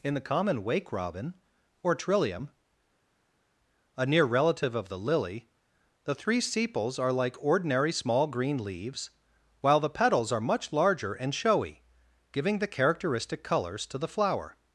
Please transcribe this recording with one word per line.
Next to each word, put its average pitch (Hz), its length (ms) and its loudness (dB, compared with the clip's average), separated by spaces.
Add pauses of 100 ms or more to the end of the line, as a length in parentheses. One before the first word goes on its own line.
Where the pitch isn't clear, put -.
In 143 100 0
the 139 80 -2
common 156 420 0
wake 127 280 -2
robin, 95 440 -6 (480)
or 175 120 2
Trillium, 170 540 -2 (1500)
a 131 80 2
near 151 200 6
relative 131 500 2
of 98 140 -2
the 95 80 -4
lily, 110 520 -2 (560)
the 143 100 -2
three 226 280 0
sepals 214 580 -2
are 127 140 0
like 127 300 -2
ordinary 151 480 2
small 131 360 0
green 135 300 -2
leaves, 101 540 -8 (500)
while 147 180 6
the 147 100 0
petals 147 420 2
are 113 100 0
much 175 320 -2
larger 151 400 0
and 131 220 -4
showy, 139 480 0 (480)
giving 185 280 -2
the 160 80 -2
characteristic 143 760 0
colors 101 440 -2
to 135 120 -8
the 156 80 -4
flower. 147 500 -2 (180)